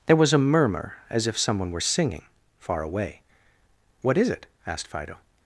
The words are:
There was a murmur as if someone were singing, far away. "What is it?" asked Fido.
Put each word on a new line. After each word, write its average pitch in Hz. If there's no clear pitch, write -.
There 165
was 156
a 151
murmur 135
as 113
if 110
someone 95
were 85
singing, 120
far 82
away. 87
"What 127
is 233
it?" -
asked 82
Fido. 85